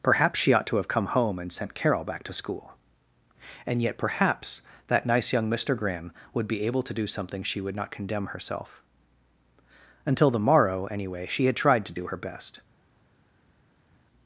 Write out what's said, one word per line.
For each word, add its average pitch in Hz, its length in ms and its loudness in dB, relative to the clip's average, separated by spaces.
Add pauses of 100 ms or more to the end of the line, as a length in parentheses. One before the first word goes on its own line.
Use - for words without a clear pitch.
Perhaps 147 360 4
she - 140 4
ought 107 140 4
to 117 100 0
have 95 100 0
come 104 200 0
home 110 300 0
and 90 140 -6
sent - 240 -6
Carol 113 280 2
back 85 200 -8
to - 100 -6
school. - 400 -4 (920)
And 120 160 0
yet 113 160 0
perhaps - 640 0 (260)
that - 180 2
nice 120 260 2
young 113 160 2
Mister 117 280 0
Graham 90 360 -4 (220)
would 113 140 -2
be 107 160 -2
able 120 200 0
to - 100 -8
do 107 120 -2
something; 95 380 -6
she - 180 -4
would 95 140 -4
not 101 160 -6
condemn 101 360 -4
herself - 540 -8 (1200)
until 139 260 6
the 117 80 0
morrow, 104 460 4
anyway. 92 420 -6
She - 180 0
had 127 120 2
tried 123 260 4
to 87 100 -10
do 87 180 -6
her 92 100 -6
best. - 420 -10 (1700)